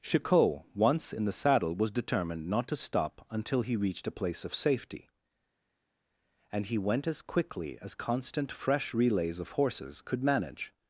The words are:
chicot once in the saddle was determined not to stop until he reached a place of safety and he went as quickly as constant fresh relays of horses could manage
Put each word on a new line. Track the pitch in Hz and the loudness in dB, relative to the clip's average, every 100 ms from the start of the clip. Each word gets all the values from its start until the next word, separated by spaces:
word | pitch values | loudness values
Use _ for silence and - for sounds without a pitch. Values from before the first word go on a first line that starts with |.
chicot | - 156 - 180 104 73 - | 2 0 6 6 6 2 -10
once | 98 113 160 - | 4 4 4 -2
in | 110 | -2
the | 104 | 0
saddle | - 143 131 85 | 2 4 4 2
was | 87 110 | 0 0
determined | 110 - 113 85 82 80 | -2 -2 -2 -2 -4 -2
not | 107 123 | -2 -2
to | |
stop | 143 - - 78 - - | -6 -2 0 -2 -6 -8
until | 110 107 131 | -6 -2 -2
he | 110 113 | 0 0
reached | 101 90 - | 0 -2 -8
a | - | -4
place | 92 85 90 | -4 -4 -4
of | - | 0
safety | 151 127 - - _ _ _ _ _ _ _ _ _ _ _ _ _ _ _ | 2 0 -4 -14 _ _ _ _ _ _ _ _ _ _ _ _ _ _ _
and | 104 101 | -6 -2
he | 113 | 0
went | 98 120 160 | 0 0 -2
as | 156 | -6
quickly | - 180 165 - 78 62 | -2 -2 -2 -6 -8 -8
as | 101 | -8
constant | - - 123 127 - 139 | -6 -2 -2 -2 -4 -4
fresh | - - 139 - | -2 0 0 0
relays | 117 120 98 85 85 | 2 4 4 0 -4
of | 87 | -4
horses | - 135 - 67 73 | 0 0 0 -8 -12
could | - 123 | -6 -2
manage | 139 135 78 62 - _ | 2 0 -2 -10 -14 _